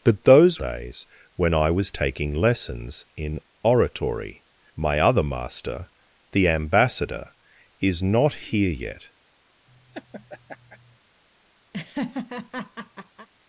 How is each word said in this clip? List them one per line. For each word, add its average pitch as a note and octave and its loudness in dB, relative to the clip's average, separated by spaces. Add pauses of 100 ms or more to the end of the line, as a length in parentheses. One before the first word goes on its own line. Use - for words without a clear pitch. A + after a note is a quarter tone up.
But G#2+ 2
those E3 8
days A#1+ -10 (280)
when E2+ 2
I D#2 4
was F#2 0
taking D2 -4
lessons D2 -2 (100)
in D2+ -6 (240)
oratory. C2 0 (320)
My D2+ 0
other G2+ 4
master B1+ -8 (420)
the F#2+ 2
Ambassador D#2+ 0 (500)
is F2+ 0
not G#2+ 2
here G2+ -2
yet. A1 -10 (4000)